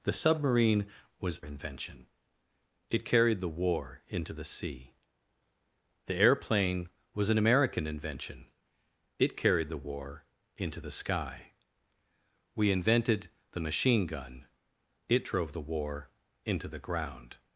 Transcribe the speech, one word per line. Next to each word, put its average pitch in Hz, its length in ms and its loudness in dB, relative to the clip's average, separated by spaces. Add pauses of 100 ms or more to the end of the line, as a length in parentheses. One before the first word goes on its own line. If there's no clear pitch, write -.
The 104 80 0
submarine 120 760 2 (320)
was 90 220 -4
invention; 69 680 -10 (840)
it 110 140 0
carried 117 340 4
the 90 80 -2
war 80 600 -2
into 85 240 -4
the 78 100 -6
sea. 67 500 -6 (1120)
The 90 100 -2
airplane 95 720 2 (260)
was 101 140 2
an 110 80 4
American 113 500 4
invention; 76 600 -8 (720)
it 143 180 2
carried 85 320 2
the 78 80 -4
war 71 480 -8 (320)
into 85 240 -6
the 76 100 -8
sky. - 640 -4 (1040)
We 104 160 4
invented 107 560 2 (240)
the 87 80 -6
machine 92 480 2
gun; 69 380 -10 (640)
it 127 160 2
drove 85 280 -2
the 78 160 -6
war 73 420 -6 (340)
into 92 240 -4
the 76 120 -8
ground. 78 560 -6 (200)